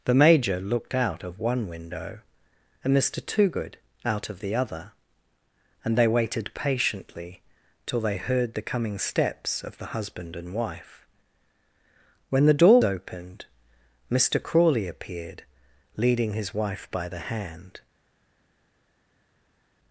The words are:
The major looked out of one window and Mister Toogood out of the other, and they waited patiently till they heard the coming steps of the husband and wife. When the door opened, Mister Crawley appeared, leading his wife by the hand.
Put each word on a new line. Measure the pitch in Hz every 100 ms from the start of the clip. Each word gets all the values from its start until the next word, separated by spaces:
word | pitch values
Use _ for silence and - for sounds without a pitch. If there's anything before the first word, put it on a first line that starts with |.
The | -
major | 127 151 160 110 92
looked | 98 117 -
out | 127 113 80
of | 90 90
one | 110 127 98
window | 82 82 85 90 101 _ _ _ _ _ _
and | 139
Mister | 135 - -
Toogood | - - 196 95 82 - _ _
out | 120 107 -
of | 92
the | 98
other, | 113 123 82 90 _ _ _ _ _ _ _ _ _
and | 113
they | 113 117
waited | 117 113 - 104
patiently | - 143 131 - 101 - - 87 90 _ _ _ _
till | - 120
they | 107 98
heard | - 127 123
the | 110
coming | - 123 113 101
steps | - - 135 - - -
of | - -
the | 101
husband | 110 104 - 85
and | 85 87
wife. | 101 113 82 - - _ _ _ _ _ _ _ _ _ _ _ _ _
When | 135 147
the |
door | 147 175 247
opened, | 107 95 - 90 90 92 - _ _ _ _ _ _
Mister | 123 - 139
Crawley | - 165 170 127 92
appeared, | - - 87 85 87 - _ _ _ _ -
leading | 123 117 110
his | 104 104
wife | 107 104 95 -
by | 92 87
the | 87 -
hand. | 113 90 85 90 - _ _ _ _ _ _ _ _ _ _ _ _ _ _ _ _ _ _ _ _ _